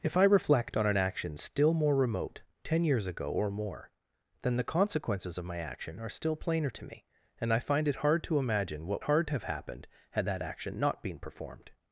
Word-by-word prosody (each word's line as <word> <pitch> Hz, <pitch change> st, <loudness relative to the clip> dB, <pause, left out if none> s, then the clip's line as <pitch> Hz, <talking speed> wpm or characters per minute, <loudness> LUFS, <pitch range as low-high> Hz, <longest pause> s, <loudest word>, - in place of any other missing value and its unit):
If 160 Hz, +2 st, 0 dB
I 185 Hz, -, +7 dB
reflect 175 Hz, -, +5 dB
on 110 Hz, 0 st, +3 dB
an 105 Hz, -1 st, +3 dB
action 95 Hz, -4 st, -1 dB
still 150 Hz, -, +3 dB
more 150 Hz, -3 st, +3 dB
remote, 130 Hz, -4 st, 0 dB, 0.2 s
ten 165 Hz, +1 st, +1 dB
years 130 Hz, -, +2 dB
ago 75 Hz, -5 st, -4 dB
or 105 Hz, -1 st, 0 dB
more, 105 Hz, -1 st, -6 dB, 0.5 s
then 125 Hz, -1 st, +1 dB
the 125 Hz, -, +1 dB
consequences 135 Hz, -, 0 dB
of 90 Hz, -, -5 dB
my 85 Hz, 0 st, -6 dB
action 80 Hz, +3 st, -7 dB
are 115 Hz, -, -5 dB
still 155 Hz, +7 st, -2 dB
plainer 160 Hz, -3 st, -1 dB
to -, -, -11 dB
me -, -, -14 dB, 0.4 s
and 115 Hz, 0 st, 0 dB
I 115 Hz, -, +5 dB
find 145 Hz, +4 st, +1 dB
it 140 Hz, -, +1 dB
hard 155 Hz, +3 st, +3 dB
to 155 Hz, -4 st, +2 dB
imagine 100 Hz, -, -1 dB
what 100 Hz, -, -3 dB
hard 150 Hz, +2 st, +3 dB
have 140 Hz, -7 st, -2 dB
happened -, -, -7 dB, 0.2 s
had 110 Hz, -3 st, 0 dB
that 95 Hz, -4 st, -2 dB
action 80 Hz, 0 st, -6 dB
not -, -, 0 dB
been -, -, -6 dB
performed. -, -, -12 dB
120 Hz, 210 wpm, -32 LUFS, 100-150 Hz, 0.5 s, I